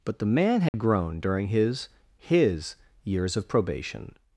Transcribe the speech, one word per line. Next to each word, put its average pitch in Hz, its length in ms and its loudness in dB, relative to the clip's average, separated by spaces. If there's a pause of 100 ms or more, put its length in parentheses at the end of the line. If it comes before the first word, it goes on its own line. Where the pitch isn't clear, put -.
But - 160 -6
the 107 60 -2
man 185 360 4
had 143 180 0
grown 92 400 0
during 95 280 0
his 113 420 0 (280)
his 110 580 0 (280)
years 92 320 -2
of 107 120 -4
probation. - 680 -4 (180)